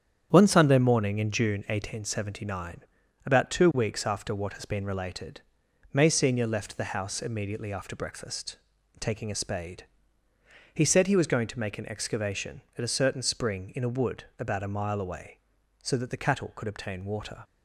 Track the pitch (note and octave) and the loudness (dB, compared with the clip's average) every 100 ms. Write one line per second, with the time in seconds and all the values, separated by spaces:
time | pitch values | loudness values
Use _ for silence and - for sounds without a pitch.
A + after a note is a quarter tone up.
0 | _ _ _ D#3+ G3+ F3 D3 C3+ B2+ A#2+ | _ _ _ 8 10 8 8 6 6 4
1 | G2+ G#2 G#2+ G#2 A2 G2+ - G#2+ - A2+ | 2 0 -2 2 0 0 -2 -4 -4 -8
2 | G#2 - G#2 G2+ G#2 F#2+ - - - _ | -6 -4 -6 -6 -6 -6 -8 -12 -20 _
3 | _ _ - C3 - - F3+ B2+ G#2+ - | _ _ 4 4 4 4 6 6 0 -2
4 | A2 G2 - G#2 G2+ - - G2+ G2 F#2+ | -4 -4 -4 -4 -4 -8 -6 -6 -4 -4
5 | F#2 - - - _ _ _ _ - C#3 | -6 -8 -14 -16 _ _ _ _ -4 4
6 | D#3+ - C#3 B2 A2+ A2 - - G#2+ G#2 | 4 6 2 2 0 -2 -4 -8 -4 -4
7 | G2 - B2 A2 G2+ G#2+ G#2+ G2 - G2 | -4 -6 -6 -6 -6 -6 -6 -8 -8 -8
8 | E2 - - - - - _ _ _ - | -8 -10 -10 -10 -10 -16 _ _ _ -6
9 | - G#2+ A2 G2+ - G2 E2+ F#2 - _ | -4 -4 -6 -6 -4 -6 -8 -14 -20 _
10 | _ _ _ _ _ - - - D3+ F#3 | _ _ _ _ _ -20 -12 0 4 6
11 | F#3 G3 D3+ C3 A2+ B2 G#2+ - A2 G#2+ | 6 4 4 2 0 -4 -6 -6 -10 -8
12 | - A#2 G#2 G2 - - _ - A#2+ - | -4 -2 -2 -4 -8 -12 _ -8 -4 2
13 | C3+ C3 - - A#2+ F#2+ F#2+ - B2 B2 | 0 2 -4 -2 -2 -2 -6 -4 -2 0
14 | A#2 - - - A#2 G2+ G2 G#2 G#2 G#2 | 0 -2 -12 -8 -4 -2 -2 -2 -2 -2
15 | F#2 E2 - - _ _ _ _ - B2+ | -4 -8 -12 -20 _ _ _ _ -4 -4
16 | B2 - - C3+ - - G#2+ G2+ - F#2 | -4 -2 0 0 -4 -8 -8 -8 -8 -8
17 | G2 G#2 - G#2+ - _ | -6 -6 -8 -16 -18 _